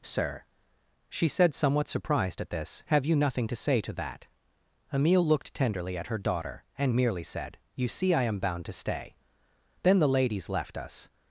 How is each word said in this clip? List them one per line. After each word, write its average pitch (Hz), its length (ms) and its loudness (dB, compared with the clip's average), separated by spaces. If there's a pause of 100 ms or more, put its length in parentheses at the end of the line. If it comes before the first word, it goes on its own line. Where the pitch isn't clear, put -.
"Sir," 73 420 -4 (640)
she - 180 -2
said, 170 260 4
somewhat 147 340 2
surprised 101 540 0
at - 80 -6
this, 78 380 -4
"have 147 180 2
you 160 100 2
nothing 139 320 0
to 123 80 -4
say 120 260 0
to 104 120 -8
that?" 76 320 -8 (680)
Emile 165 340 4
looked 151 280 0
tenderly 95 420 -2
at 85 120 -6
her 113 100 -2
daughter 87 460 -4 (120)
and 135 200 0
merely 113 280 2
said, - 360 -8 (160)
"You 127 120 -2
see 185 240 0
I 139 120 2
am 110 160 -2
bound 87 260 -2
to - 80 -6
stay." - 420 -6 (680)
Then 190 160 6
the 151 100 4
ladies 127 400 0
left 92 260 -4
us. - 340 -8 (220)